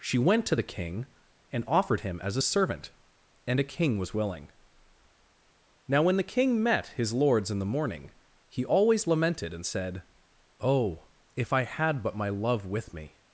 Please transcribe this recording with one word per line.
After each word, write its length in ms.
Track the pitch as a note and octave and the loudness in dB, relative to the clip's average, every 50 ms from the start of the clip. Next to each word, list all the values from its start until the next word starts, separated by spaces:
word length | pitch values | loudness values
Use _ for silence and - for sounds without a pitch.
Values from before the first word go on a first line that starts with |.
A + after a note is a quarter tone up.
| - | -2
She 140 | - - | 0 2
went 300 | B2 B2 E3 G#3+ A#3 A3 | 4 6 6 4 4 2
to 80 | - | 2
the 100 | E3 A#2 | 0 0
King, 440 | - - - - F2 E2 F2 G#2 B2+ - _ _ _ _ _ _ _ _ | 0 -4 -6 -6 -6 -4 -4 -6 -8 -10 _ _ _ _ _ _ _ _
and 140 | - A#2+ A#2 | -6 -6 -2
offered 340 | - C#3 F3+ F#3+ - A2+ G2 | 2 0 0 2 2 0 0
him 200 | - G2 F2 F2 | 0 -4 -6 -4
as 160 | - G2+ G2+ | -4 -4 -2
a 60 | B2+ | -2
servant, 500 | - - - G3+ G3 C#3+ F2+ C#2+ - - - _ _ _ _ _ _ _ _ _ _ | -2 0 2 0 0 0 -2 -8 -10 -18 -20 _ _ _ _ _ _ _ _ _ _
and 120 | - B2+ C3+ | -2 0 0
a 40 | C#3+ | 0
King 340 | D3 - - E3+ D3 A2 | -2 -2 0 0 0 2
was 160 | G2+ F#2 - - | 0 -2 -2 -2
willing. 380 | G#2+ G#2+ G2+ F2+ D#2 D2 - _ _ _ _ _ _ _ _ _ _ _ _ _ _ _ _ _ _ _ _ _ _ _ _ _ _ _ | -2 -2 -2 -4 -8 -12 -20 _ _ _ _ _ _ _ _ _ _ _ _ _ _ _ _ _ _ _ _ _ _ _ _ _ _ _
Now 160 | - C3+ C#3+ D#3+ | 0 2 4 4
when 140 | F3+ F#3 | 4 4
the 60 | F#3+ F#3+ | 2 0
King 380 | - - B3+ C4 C4 A#3+ A3 | 0 0 2 2 2 2 2
met 280 | A3 A#3 G#3 A2+ - - | 2 2 2 0 0 -4
his 240 | - - A#2 G#2+ A2+ | -4 -2 -2 0 2
lords 360 | B2+ D3 C#3+ B2 A2 G2 G2 | 2 4 4 4 4 2 0
in 80 | G#2+ | -2
the 80 | G2 F#2+ | -2 -2
morning, 460 | G2 A#2+ D3 D#3 B2 E2+ D2 C2+ C#2+ _ - _ _ _ _ _ | 0 0 -2 -2 -2 -4 -8 -12 -18 _ -20 _ _ _ _ _
he 160 | _ - - B2 | _ -6 -6 0
always 440 | - C3+ F#3+ G#3 A3+ A3+ G#3 - | 2 4 4 6 6 4 2 4
lamented 480 | E3 E3 D#3 D#3+ E3+ F3 - - E2 F2 | 2 2 4 2 0 0 -2 -6 -8 -8
and 100 | E2+ F2 | -8 -8
said, 380 | - - G2+ F#2 F#2 F2+ F#2 - _ _ _ _ _ _ _ _ _ _ _ | -6 -4 -4 -4 -4 -6 -8 -12 _ _ _ _ _ _ _ _ _ _ _
"Oh, 480 | - B2 C#3 C3+ A#2+ G2 D#2+ D#2+ - _ _ _ _ _ _ | 0 2 2 2 2 0 -2 -6 -12 _ _ _ _ _ _
if 160 | - A#2+ - | -6 -4 0
I 100 | C#3 C3 | 0 -2
had 400 | B2 - - - D#3 D#3+ D3+ B2+ | -2 -4 -4 -2 -2 0 0 0
but 140 | G2 G#2+ - | -2 -4 -2
my 120 | G#2 G#2 G2+ | -2 -2 -2
love 380 | G2+ G2+ G#2 A#2 B2 A2 G2 | -2 0 0 0 0 0 -2
with 260 | F#2 G2 A2 - - | -4 -4 -4 -4 -6
me." 260 | - D#2+ D#2 D2+ _ _ _ _ | -12 -14 -14 -14 _ _ _ _